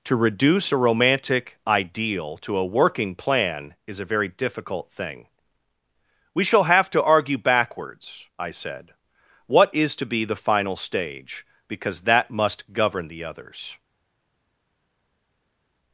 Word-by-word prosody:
To 130 - +1
reduce 135 - +2
a 140 - +2
romantic 125 +1 +2
ideal 95 -5 -2
to 105 - -6
a 95 - -1
working 95 +2 +1
plan 75 -4 -2
is 105 -2 -11
a 100 - -7
very 105 0 -1
difficult 90 0 -7
thing. - - -10 1.1
"We 185 - +1
shall 200 +1 +5
have 185 +2 +5
to - - +1
argue 155 -3 +3
backwards," 125 -2 -2
I - - -6
said. - - -10 0.5
"What - - +6
is 150 -2 +1
to 140 - -6
be 115 -2 -2
the 110 -1 -6
final 100 -3 0
stage? 70 -5 -7 0.2
Because - - -7
that 115 +2 +4
must 110 -2 -3
govern 105 -7 -2
the 85 +1 -12
others." 80 - -13
110 Hz, 130 wpm, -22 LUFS, 95-135 Hz, 1.1 s, What